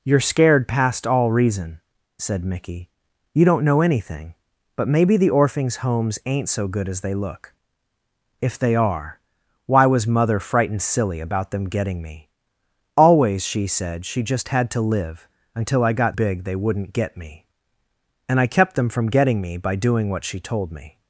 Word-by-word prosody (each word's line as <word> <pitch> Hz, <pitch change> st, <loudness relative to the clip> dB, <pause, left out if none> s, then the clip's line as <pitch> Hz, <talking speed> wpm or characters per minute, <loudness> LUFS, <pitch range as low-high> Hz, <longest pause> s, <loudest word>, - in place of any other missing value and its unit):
"You're 140 Hz, +1 st, +4 dB
scared 145 Hz, -2 st, +5 dB
past 130 Hz, +1 st, 0 dB
all 125 Hz, -3 st, +2 dB
reason," 100 Hz, -9 st, 0 dB, 0.4 s
said 100 Hz, -4 st, -4 dB
Mickey. 90 Hz, -1 st, -9 dB, 0.5 s
"You 165 Hz, +3 st, +6 dB
don't 170 Hz, -4 st, +4 dB
know 145 Hz, +1 st, +4 dB
anything. 95 Hz, -, -2 dB, 0.4 s
But -, -, -3 dB
maybe 175 Hz, +9 st, +4 dB
the 190 Hz, -3 st, +4 dB
Orphings' 140 Hz, -4 st, +1 dB
Homes 115 Hz, -4 st, -1 dB
ain't 135 Hz, +1 st, -3 dB
so 105 Hz, -3 st, -2 dB
good 95 Hz, 0 st, -5 dB
as 95 Hz, 0 st, -6 dB
they 100 Hz, -1 st, -5 dB
look. 100 Hz, 0 st, -8 dB, 0.9 s
If 125 Hz, -2 st, -3 dB
they 120 Hz, -3 st, +1 dB
are, 90 Hz, -10 st, -2 dB, 0.5 s
why 135 Hz, +1 st, +7 dB
was 130 Hz, -4 st, +2 dB
mother 115 Hz, -2 st, +2 dB
frightened 110 Hz, 0 st, -1 dB
silly 95 Hz, -4 st, -1 dB
about 95 Hz, +4 st, -5 dB
them 100 Hz, -2 st, -5 dB
getting 100 Hz, -2 st, -4 dB
me? 80 Hz, -2 st, -16 dB, 0.7 s
Always 145 Hz, -, +6 dB
she 105 Hz, -2 st, -3 dB
said 85 Hz, -2 st, -4 dB
she 125 Hz, +6 st, -4 dB
just 125 Hz, +2 st, -3 dB
had 125 Hz, -3 st, -1 dB
to 120 Hz, -, -2 dB
live 100 Hz, -7 st, -4 dB, 0.3 s
until 120 Hz, +2 st, -1 dB
I 115 Hz, 0 st, +2 dB
got 115 Hz, -1 st, -1 dB
big 95 Hz, -5 st, -3 dB
they 95 Hz, 0 st, -6 dB
wouldn't 100 Hz, -1 st, -4 dB
'get' 115 Hz, -4 st, -4 dB
me. 80 Hz, -2 st, -17 dB, 0.8 s
And 130 Hz, 0 st, +2 dB
I 125 Hz, -, +2 dB
kept 185 Hz, +7 st, +3 dB
them 130 Hz, -4 st, 0 dB
from 115 Hz, 0 st, -2 dB
getting 130 Hz, -4 st, +2 dB
me 85 Hz, -1 st, -8 dB
by 95 Hz, +2 st, -4 dB
doing 110 Hz, 0 st, 0 dB
what 95 Hz, -2 st, -5 dB
she 95 Hz, -, -6 dB
told 95 Hz, -4 st, -6 dB
me. 75 Hz, +1 st, -17 dB
110 Hz, 180 wpm, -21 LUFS, 95-130 Hz, 0.9 s, why